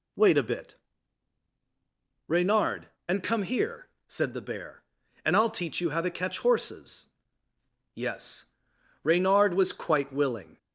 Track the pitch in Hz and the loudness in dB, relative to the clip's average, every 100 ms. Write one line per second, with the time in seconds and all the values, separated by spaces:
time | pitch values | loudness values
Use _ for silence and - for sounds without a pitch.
0 | _ - 202 147 117 104 - - _ _ | _ 4 6 6 2 -4 -6 -20 _ _
1 | _ _ _ _ _ _ _ _ _ _ | _ _ _ _ _ _ _ _ _ _
2 | _ _ - 170 180 220 143 92 - _ | _ _ 0 0 4 2 0 -4 -12 _
3 | - 190 - 220 175 247 120 78 - _ | -4 -4 -2 -2 -2 -2 -2 -4 -18 _
4 | _ - 135 120 110 107 82 - _ _ | _ -4 -2 -4 -8 -8 -10 -18 _ _
5 | _ _ 151 185 226 - 170 - 175 156 | _ _ 0 2 2 -2 -2 -2 -2 -2
6 | 170 - 185 - 240 220 - 85 71 - | -4 -4 -6 0 2 2 -2 -10 -12 -12
7 | - _ _ _ _ _ _ _ _ - | -14 _ _ _ _ _ _ _ _ -6
8 | 120 98 - - - _ _ _ _ _ | -6 -4 -6 -6 -10 _ _ _ _ _
9 | 147 175 185 202 202 180 185 - - 151 | 2 2 4 4 4 4 0 -2 0 0
10 | 139 135 139 113 78 - _ | 0 0 0 -2 -10 -20 _